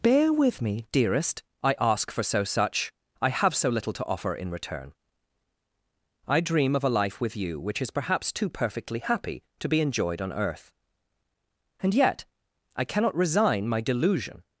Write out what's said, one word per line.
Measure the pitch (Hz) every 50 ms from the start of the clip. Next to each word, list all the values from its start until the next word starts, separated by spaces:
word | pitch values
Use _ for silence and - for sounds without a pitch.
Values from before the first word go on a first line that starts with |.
Bear | - 233 254 285 311 320 311
with | 302 285 254 - - 120
me, | 107 101 110 113 _
dearest! | - 139 120 98 101 139 170 - - - _ _ _ _
I | - 135 139 -
ask | 120 117 107 - - -
for | - - 107
so | - - 104 101
such; | - - 113 104 104 - - - - _ _ _ _ _ _
I | - 131
have | 123 - - 185 151
so | - - 135
little | 120 113 - 113 101
to | - -
offer | - 95 - - 101 85
in | - 90 90
return. | 87 85 - - 82 71 67 71 - _ _ _ _ _ _ _ _ _ _ _ _ _ _ _ _ _ _ _ _ _ _ _ _ _ _
I | - 135 160
dream | 170 160 165 156 139 131 143
of | 135 131
a | 131
life | 120 107 101 101 - -
with | 123 110 -
you | 110 95 87 82 71
which | 78 101 104 - 131
is | -
perhaps | _ 147 123 - 185 - - -
too | - - 220 170
perfectly | - - 127 110 - 117 - - 117
happy | 117 - - 240 - - - 71 64 _ _ _ _
to | - 139
be | 156 156
enjoyed | 156 143 123 113 92 87 87 85
on | 95 92 69
earth. | 95 104 87 80 - - _ _ _ _ _ _ _ _ _ _ _ _ _ _ _ _ _ _ _ _ _ _ _ -
And | 190 190
yet, | 254 269 139 - - - _ _ _ _ _ _ _ _ _ _
I | - 127
cannot | - - 208 220 214 -
resign | 165 180 165 151 202 220 175 117 98 101
my | 117 117 113
delusion. | 113 135 127 123 143 196 196 135 92 - - - - _ _ _